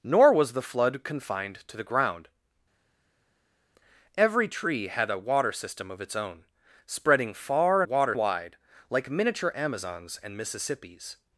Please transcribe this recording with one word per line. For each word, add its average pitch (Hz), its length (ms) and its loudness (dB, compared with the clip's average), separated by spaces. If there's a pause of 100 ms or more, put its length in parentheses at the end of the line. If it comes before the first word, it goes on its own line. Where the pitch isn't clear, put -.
Nor 226 300 8
was 147 200 4
the 127 80 -2
flood 123 420 0
confined 98 640 -6
to - 100 -14
the 110 60 -8
ground. 104 440 0 (1900)
Every 220 320 4
tree 127 400 -4
had 110 220 -2
a 101 80 -2
water 120 340 2
system - 380 -10
of 95 100 -12
its 98 160 -8
own 92 280 -8 (460)
spreading 127 440 2
far 180 480 2
water 131 340 0
wide 92 400 -2 (360)
like 131 180 -2
miniature 190 460 -2
Amazons 92 680 -6
and 104 180 -12
Mississippis. 104 800 -10 (200)